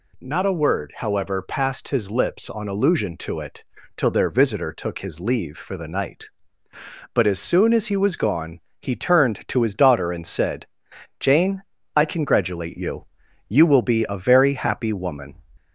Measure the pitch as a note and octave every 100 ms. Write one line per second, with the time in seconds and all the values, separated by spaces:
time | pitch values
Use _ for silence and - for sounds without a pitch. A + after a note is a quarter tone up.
0 | _ - B2+ D#3 G3 F3 D3 F2+ D2+ -
1 | A2+ G2+ F#2+ F#2+ - - C3+ C3+ - C3
2 | G2 A#2 G2 - - G#2+ G#2 G2 C#3 D#3+
3 | G2+ E2 - E2 D2 - - - - -
4 | B2+ G2+ F2+ E2 C3+ G#2 D#2+ - A2+ F#2
5 | F#2+ D#2 G2 B2+ D#2 D#2 - F#2 D#2+ F2+
6 | F#2 - - _ _ _ _ - - -
7 | - - G#2+ F#2+ - F3 A3+ A3+ - G3+
8 | G3 E3+ A2 F2 D#2+ E2 _ _ - A#2
9 | - F3 C3 G#2+ - B2+ A2+ G2 C3+ A#2+
10 | F2 F2 E2 - F#2+ D2+ - _ _ -
11 | - _ - D3 F#3+ G3 - _ _ D3
12 | D#3 E3+ D3 A#2+ F#2+ E2+ E2 - F2 C#2
13 | - _ _ _ _ A#2 E3 C#3 A2 A2+
14 | A2+ G2+ G#2+ C3 C#3 C#3 - G2+ A2 G2+
15 | F2+ D2 C#2+ - _ - _